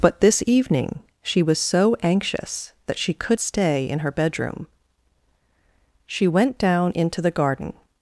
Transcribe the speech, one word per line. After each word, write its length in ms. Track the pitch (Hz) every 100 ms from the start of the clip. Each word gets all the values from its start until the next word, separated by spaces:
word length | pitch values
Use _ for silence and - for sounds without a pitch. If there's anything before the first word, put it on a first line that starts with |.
But 180 | 175 -
this 240 | 202 220 -
evening 560 | 247 254 143 - - _ _
she 220 | - 185
was 160 | 160 160
so 360 | - 180 208 233
anxious 720 | 170 190 - - - - - _ -
that 100 | -
she 160 | -
could 260 | - - 226
stay 460 | - - 180 143
in 160 | 135 147
her 100 | 151
bedroom. 560 | 147 160 - 120 - - _ _ _ _ _ _ _ _ _ _ _ _ _
She 220 | _ - 185
went 320 | 170 254 -
down 340 | 190 175 180
into 280 | - 170 -
the 80 | 170
garden. 420 | 165 143 135 147 - _ _